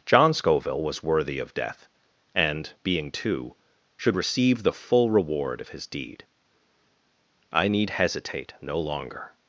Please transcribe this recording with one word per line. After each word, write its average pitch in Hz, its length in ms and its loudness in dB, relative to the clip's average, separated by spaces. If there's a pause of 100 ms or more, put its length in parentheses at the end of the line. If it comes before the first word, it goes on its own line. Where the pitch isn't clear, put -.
John 151 280 6
Scoville 73 480 0
was 76 220 -6
worthy 76 360 0
of 62 140 -8
death, - 340 -6 (460)
and, 78 400 0 (100)
being 80 280 -2
too, 65 440 -6 (420)
should 104 200 0
receive 120 480 0
the 85 80 4
full 120 380 2
reward 76 500 0
of 62 100 -12
his - 160 -12
deed. 65 380 -10 (1300)
I 85 160 2
need 104 220 0
hesitate - 720 -4
no 71 160 -6
longer. 69 560 -8 (160)